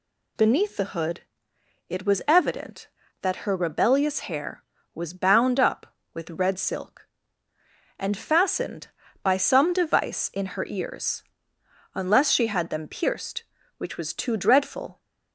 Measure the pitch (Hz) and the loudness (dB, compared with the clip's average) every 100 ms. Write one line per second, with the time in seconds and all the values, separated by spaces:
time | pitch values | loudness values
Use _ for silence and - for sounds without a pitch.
0 | _ _ _ - 220 269 415 - - 185 | _ _ _ 2 4 4 2 -2 -4 -2
1 | 160 175 _ _ _ _ _ _ _ 185 | -2 -4 _ _ _ _ _ _ _ -4
2 | 190 190 - 349 190 - - - - _ | 0 0 4 4 4 -4 -10 -14 -20 _
3 | _ _ 190 185 - 185 170 151 214 277 | _ _ -4 -2 -2 0 -2 2 4 4
4 | 294 - - 151 - - _ _ _ - | 2 -2 -6 -6 -6 -12 _ _ _ -8
5 | 165 180 185 214 254 254 196 - - _ | -8 0 4 4 4 4 2 0 -14 _
6 | _ 165 165 165 185 185 - 147 - - | _ -10 -10 -2 0 0 -4 -6 -6 -16
7 | _ _ _ _ _ _ _ _ _ - | _ _ _ _ _ _ _ _ _ -6
8 | 196 202 - 320 359 - - 156 - _ | -4 -4 2 2 2 -2 -6 -8 -16 _
9 | _ _ 190 190 - 262 339 359 330 - | _ _ 0 0 4 4 4 0 2 0
10 | - - - 196 190 - - 202 - - | 0 -6 -6 -4 -6 -6 -6 -4 -6 -6
11 | - - _ _ _ _ _ _ _ 196 | -8 -8 _ _ _ _ _ _ _ -6
12 | 185 220 294 - 226 208 170 160 156 - | 4 4 4 0 0 0 -2 -6 -6 -4
13 | 320 - - - _ _ _ _ 180 - | -4 -4 -8 -12 _ _ _ _ -8 -6
14 | 160 - - 220 196 269 277 - - - | -8 -6 -4 0 4 4 2 -10 -10 -14
15 | _ _ _ | _ _ _